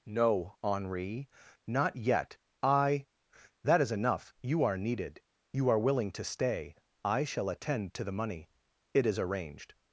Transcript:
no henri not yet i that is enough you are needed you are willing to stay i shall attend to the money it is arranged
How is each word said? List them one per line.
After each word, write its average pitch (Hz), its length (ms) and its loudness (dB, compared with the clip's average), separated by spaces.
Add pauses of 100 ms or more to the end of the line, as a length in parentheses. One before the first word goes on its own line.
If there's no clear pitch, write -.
no 107 600 2
henri 98 640 -4 (380)
not 139 300 0
yet 107 400 0 (260)
i 139 440 2 (580)
that 160 160 4
is 113 100 2
enough 107 500 -2
you 147 220 0
are 101 140 2
needed 98 440 -4 (320)
you 131 160 0
are 113 100 4
willing 117 340 0
to - 100 -10
stay 98 540 -4 (260)
i 113 220 2
shall 104 240 -4
attend 104 460 -4
to 113 100 -6
the 98 80 -4
money 98 360 -6 (460)
it 131 120 6
is 101 120 2
arranged 90 560 -6 (180)